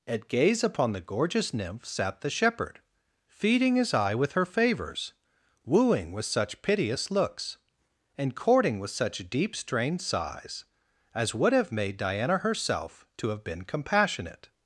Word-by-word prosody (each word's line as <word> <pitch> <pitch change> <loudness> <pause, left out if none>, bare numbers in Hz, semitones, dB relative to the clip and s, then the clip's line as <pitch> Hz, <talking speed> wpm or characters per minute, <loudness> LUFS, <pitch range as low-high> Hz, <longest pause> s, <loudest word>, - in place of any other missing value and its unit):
At 115 -2 -4
gaze 220 - +3
upon 220 - +1
the 95 - -7
gorgeous 165 - -1
nymph 110 +1 -6
sat 95 0 -4
the 145 - -2
shepherd, 230 +9 0 0.5
feeding 250 +4 +3
his 250 -2 +2
eye 100 0 +2
with 140 +4 0
her 185 0 +3
favors, 230 +5 0 0.5
wooing 215 - +3
with 110 +4 -5
such 105 0 -2
piteous 200 -2 0
looks; 195 -2 -1 0.6
and 135 -3 -3
courting 240 - +4
with 100 +1 -7
such 100 -2 -4
deep 180 - -1
strained 150 +10 -2
sighs, - - -5 0.5
as - - -1
would - - +4
have 255 -4 +3
made 100 -3 -3
Diana 105 - 0
herself 215 +2 -2
to 120 - -3
have 105 0 -6
been 85 -1 -8
compassionate. 175 - 0
145 Hz, 150 wpm, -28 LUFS, -, 0.6 s, courting